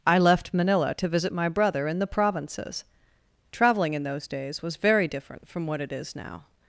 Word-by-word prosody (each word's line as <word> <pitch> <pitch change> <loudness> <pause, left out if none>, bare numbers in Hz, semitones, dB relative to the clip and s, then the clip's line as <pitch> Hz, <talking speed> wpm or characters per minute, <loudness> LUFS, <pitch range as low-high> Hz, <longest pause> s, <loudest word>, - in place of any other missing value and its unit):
"I 170 +1 +6
left 180 +1 +4
Manila 180 0 +2
to 185 - -2
visit 175 +2 0
my 170 -1 -1
brother 185 -7 +1
in 160 +4 -2
the 200 - 0
provinces. 195 -8 -2 0.7
Traveling 210 -10 +3
in 145 -1 -4
those 140 +1 -6
days 140 +3 -7
was 165 -1 -6
very 210 -4 +4
different 140 -1 -11
from 170 -2 -7
what 155 -1 -4
it 140 - -8
is - - -8
now. - - -13
170 Hz, 200 wpm, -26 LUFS, 150-190 Hz, 0.7 s, I